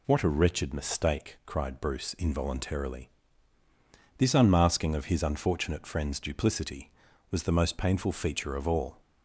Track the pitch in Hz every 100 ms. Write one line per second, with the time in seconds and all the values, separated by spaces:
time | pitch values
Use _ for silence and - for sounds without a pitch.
0 | - 139 87 73 85 - 71 71 - -
1 | 82 73 - - - - 67 65 73 67
2 | - - 82 69 69 65 - 71 69 64
3 | 65 _ _ _ _ _ _ _ _ _
4 | _ - 131 139 110 87 85 - 80 76
5 | - 85 80 76 95 85 - 76 - -
6 | 73 69 - 71 107 - 71 69 - _
7 | _ _ _ 90 - 85 85 - 92 95
8 | 98 - 85 73 - 69 73 82 65 -
9 | _ _